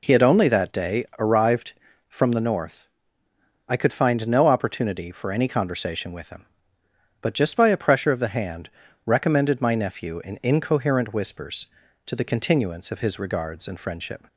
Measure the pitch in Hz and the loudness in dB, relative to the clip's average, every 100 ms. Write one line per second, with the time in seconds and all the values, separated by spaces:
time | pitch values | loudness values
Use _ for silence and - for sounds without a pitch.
0 | - 123 123 196 165 107 92 - 90 110 | 6 6 8 6 4 2 0 -4 -2 -4
1 | - - 110 110 113 120 - _ _ _ | -6 -4 2 4 4 2 -4 _ _ _
2 | _ - 127 117 113 98 80 - _ _ | _ -2 0 2 0 -4 -6 -14 _ _
3 | _ _ _ _ _ _ - 131 135 - | _ _ _ _ _ _ -4 0 0 2
4 | 127 120 110 123 156 127 117 - 113 92 | 2 2 0 4 4 4 0 -2 -4 -4
5 | 87 - 98 104 127 120 92 87 92 82 | -10 -10 -6 -2 -2 -2 -4 -4 -6 -6
6 | 90 87 82 - _ _ _ _ _ _ | -10 -12 -14 -18 _ _ _ _ _ _
7 | _ _ 113 - 151 - 226 190 - 135 | _ _ -6 0 0 4 2 4 2 2
8 | 156 127 117 113 95 82 85 _ _ _ | 2 0 -2 -4 -6 -8 -14 _ _ _
9 | - 117 165 147 143 131 120 113 98 - | 0 0 2 2 2 0 0 0 -4 -6
10 | 85 82 90 104 120 151 - 151 135 131 | -10 -10 -10 -6 0 0 2 0 2 0
11 | 113 107 98 - 73 - - _ _ _ | 0 -4 -4 -6 -6 -4 -4 _ _ _
12 | - 120 123 117 - 160 98 85 - 98 | -8 -6 -2 -2 2 2 0 -6 -8 -4
13 | 110 - 98 90 80 82 - 87 - 85 | -4 -4 -4 -4 -6 -8 -10 -8 -8 -10
14 | - - _ | -10 -12 _